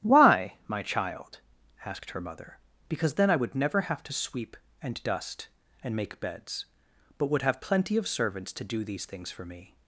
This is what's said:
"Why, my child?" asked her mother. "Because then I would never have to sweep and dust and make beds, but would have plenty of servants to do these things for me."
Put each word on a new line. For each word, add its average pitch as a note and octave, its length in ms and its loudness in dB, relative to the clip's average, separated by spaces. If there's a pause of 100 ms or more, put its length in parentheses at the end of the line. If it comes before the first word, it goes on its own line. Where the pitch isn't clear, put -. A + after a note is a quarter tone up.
"Why, G#3 560 8 (100)
my G#2 140 -4
child?" - 600 -4 (440)
asked - 260 -10
her F#2 100 -6
mother. - 380 -12 (300)
"Because D#3+ 240 0
then G3 160 4
I F3+ 60 6
would B2 200 0
never D3+ 260 2
have - 220 -4
to C#3+ 100 -10
sweep - 440 -6 (240)
and A#2+ 240 -6
dust - 460 -4 (340)
and A2+ 120 -4
make - 260 -4
beds, - 440 -8 (520)
but C#3+ 100 0
would C#3 160 0
have C3 180 0
plenty F#3+ 360 0
of G#3+ 100 0
servants G2 460 -2
to - 120 -8
do G#2+ 200 -4
these G2 200 -6
things F2+ 260 -12
for F#2 140 -12
me." F2 300 -14 (120)